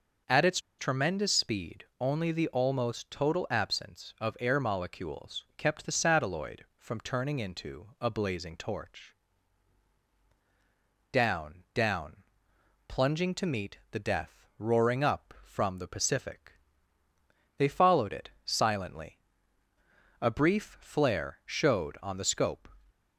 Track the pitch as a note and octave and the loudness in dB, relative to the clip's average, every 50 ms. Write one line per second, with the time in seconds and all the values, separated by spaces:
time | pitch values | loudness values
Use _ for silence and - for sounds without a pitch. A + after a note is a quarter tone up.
0 | _ _ _ _ _ - B2+ C#3 D#3 F3+ F3+ - _ _ _ _ - - C3 C3 | _ _ _ _ _ 4 4 6 6 4 2 0 _ _ _ _ -4 -2 0 2
1 | C3+ E3 F#3+ G3 G#3 F#3+ - - - - A2 G2 E2+ E2 - - - _ _ _ | 0 0 0 0 -2 0 0 0 0 0 -4 -4 -4 -8 -12 -16 -20 _ _ _
2 | B2 C3 C#3+ D#3+ E3 E3 D#3+ E3 E3 - - B2+ B2+ C3+ C3+ C3 B2 A#2+ A#2 - | -2 -2 0 0 -2 -2 0 0 -2 0 2 2 2 2 2 0 -2 -2 -4 -6
3 | - _ - - C#3 D3 D#3+ F3+ F3+ - C3 A2+ G2 - - - - G2+ F2+ - | -12 _ -4 0 0 2 2 0 0 0 0 0 0 0 -2 -4 -4 -10 -16 -18
4 | - - - _ A2+ A2 - - B2 B2 C3 D3 C3 A2 G2+ F#2 F2+ F2+ - - | -18 -18 -10 _ -4 -4 -4 -2 0 0 2 2 2 0 0 -2 -2 -6 -8 -8
5 | F#2+ D#2 C#2 - - - - - - _ _ - - D3+ D#3 - - - - - | -6 -6 -6 -8 -10 -12 -12 -12 -12 _ _ -2 -2 -2 -2 -2 -8 -6 -4 0
6 | - E3 E3 D#3 B2+ G2 F2+ D#2 C#2 A#1 - - - _ _ _ - - A#2+ A2 | 2 4 4 4 2 0 -4 -4 -6 -8 -10 -14 -18 _ _ _ -10 -8 -8 -8
7 | _ - - B2 B2+ C#3+ D3+ C3+ G#2+ F#2 F2 - - D2+ C2+ D2 G2+ G#2 - _ | _ -4 -4 -2 -2 -2 -2 -4 -4 -6 -8 -10 -10 -10 -10 -12 -14 -18 -12 _
8 | A#2+ A#2 G#2+ - G#2 G2 F#2 E2 E2+ E2+ E2 - - - G#2 E2 - - - - | -4 -2 0 0 0 0 -2 -4 -6 -10 -12 -8 -6 -6 -6 -6 -8 -12 -18 -20
9 | - - _ _ _ _ _ _ _ _ _ _ _ _ _ _ _ _ _ _ | -20 -20 _ _ _ _ _ _ _ _ _ _ _ _ _ _ _ _ _ _
10 | _ _ _ _ _ _ _ _ _ _ _ _ _ _ _ _ _ _ _ _ | _ _ _ _ _ _ _ _ _ _ _ _ _ _ _ _ _ _ _ _
11 | _ _ - B2+ A#2+ A2 F#2+ E2 D2+ D2+ F2 F2 - _ _ A#2+ A2+ G#2+ G2 F2 | _ _ 2 4 4 4 2 -2 -4 -8 -14 -18 -20 _ _ 2 2 2 0 -2
12 | D2+ E2 - - _ _ _ _ _ _ _ _ _ _ _ _ _ - - - | -4 -8 -14 -20 _ _ _ _ _ _ _ _ _ _ _ _ _ -8 0 2
13 | C3 C#3 D#3 D#3 F3+ F3+ F3+ - G3+ F3 C3+ A2 G2+ G2 - - _ _ - A2 | 2 2 2 0 -2 -2 -2 -2 -2 -2 -2 -2 -4 -6 -10 -18 _ _ -8 -4
14 | G2+ A2 G2 E2 E2 - _ _ _ _ _ - G#2 A2+ A#2 A#2 A2+ A#2+ B2 B2+ | -2 0 0 0 -2 -6 _ _ _ _ _ -6 0 2 4 6 6 4 4 2
15 | C#3+ C#3 G2 - _ _ - - - - - - A2 G2 F#2 F#2 F2+ - - G2+ | 2 0 0 -2 _ _ -20 -20 -20 -10 -2 0 0 0 0 -4 -10 -10 -4 -4
16 | - - C#3+ B2+ - - - _ _ - _ _ _ _ _ _ _ _ _ _ | 0 0 0 -2 -2 -8 -12 _ _ -20 _ _ _ _ _ _ _ _ _ _
17 | _ _ _ _ _ _ _ _ _ _ _ _ C#3+ C#3 - - F3+ F#3 F3+ D3+ | _ _ _ _ _ _ _ _ _ _ _ _ 0 0 4 4 6 6 6 4
18 | A2 G2 - C2+ - - - _ _ - - - B2+ A2 G#2+ G2 F#2 E2+ - D#2+ | 2 -2 -6 -10 -10 -14 -20 _ _ -4 0 2 2 2 2 -2 -4 -8 -10 -12
19 | D#2 - - _ _ _ _ _ _ _ _ _ _ _ _ _ _ _ _ _ | -12 -12 -14 _ _ _ _ _ _ _ _ _ _ _ _ _ _ _ _ _
20 | _ _ _ _ - A#2+ A#2 - C#3+ E3+ G3+ G#3+ - - - - - - - D3+ | _ _ _ _ 0 0 2 4 4 4 4 2 -2 -6 -20 -20 -20 -4 2 2
21 | D3 B2+ G#2 E2 C#2 C#2+ - _ _ - - - - D3 A#2+ F#2+ D#2+ D2 - - | 4 4 4 2 -2 -4 -10 _ _ -6 -2 2 4 4 4 4 0 -4 -8 -8
22 | - G2 F#2+ F#2 F#2+ - - - C#3 G2 D2 _ _ - - - _ - _ _ | -8 -6 -6 -2 -2 -2 0 2 0 -2 -2 _ _ -20 -20 -20 _ -20 _ _
23 | _ _ _ | _ _ _